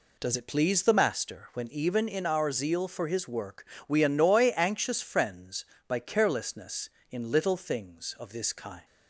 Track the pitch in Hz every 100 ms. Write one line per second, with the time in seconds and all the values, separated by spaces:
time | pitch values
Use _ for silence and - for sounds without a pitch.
0 | _ _ 123 123 - 147 165 190 - 214
1 | 131 - - 95 - - 117 147 160 202
2 | 220 190 175 156 151 139 147 170 185 -
3 | 156 180 175 120 98 - - - - 151
4 | 147 143 170 214 247 160 175 208 - 240
5 | - 185 117 90 92 - - - _ 123
6 | - 208 214 123 - - 92 - - _
7 | _ 123 117 143 190 180 - 123 92 82
8 | - - 120 117 110 - 104 87 _ _